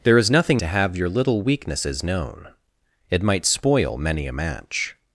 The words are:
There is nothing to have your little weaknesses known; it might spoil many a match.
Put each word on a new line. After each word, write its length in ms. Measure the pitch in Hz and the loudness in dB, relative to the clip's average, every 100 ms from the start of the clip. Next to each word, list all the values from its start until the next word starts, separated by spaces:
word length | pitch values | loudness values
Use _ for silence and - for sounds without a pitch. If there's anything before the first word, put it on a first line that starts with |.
There 140 | 120 120 | 6 4
is 140 | 107 | 6
nothing 300 | 147 170 127 | 2 4 0
to 100 | 82 | 2
have 300 | 98 98 90 | 0 -2 0
your 100 | 87 | -2
little 340 | 104 135 110 | 0 0 0
weaknesses 600 | 107 143 - 71 76 69 | 0 -2 -4 -6 -4 -4
known; 460 | 82 92 117 - 87 _ _ _ _ _ _ | -4 -4 -4 -10 -20 _ _ _ _ _ _
it 140 | 90 | 0
might 220 | 104 98 | 0 0
spoil 520 | - - 139 139 73 85 | -2 0 2 2 2 -2
many 300 | 151 156 135 | -2 -2 -4
a 60 | |
match. 640 | 131 165 131 - - - - _ | -4 -6 -6 -8 -8 -8 -10 _